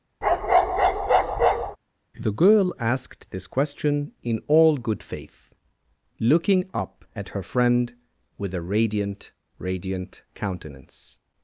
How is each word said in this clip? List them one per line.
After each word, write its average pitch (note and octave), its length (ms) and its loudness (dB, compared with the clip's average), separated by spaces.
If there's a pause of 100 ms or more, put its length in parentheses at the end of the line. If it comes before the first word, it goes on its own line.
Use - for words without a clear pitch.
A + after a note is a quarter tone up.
(2250)
The A2 140 -2
girl F#3 480 4
asked - 520 -4
this F#2 140 -6
question D3 680 -2 (100)
in A#2 240 -2
all D#3+ 300 6
good A2+ 260 -2
faith, - 500 -12 (640)
looking E3+ 560 2
up - 300 -6 (100)
at G2+ 160 -8
her G2 140 -6
friend B2 500 2 (440)
with F#2+ 160 -4
a F2+ 80 -4
radiant G2+ 720 -2 (260)
radiant F#2 640 -6 (100)
countenance. D#2 840 -8 (240)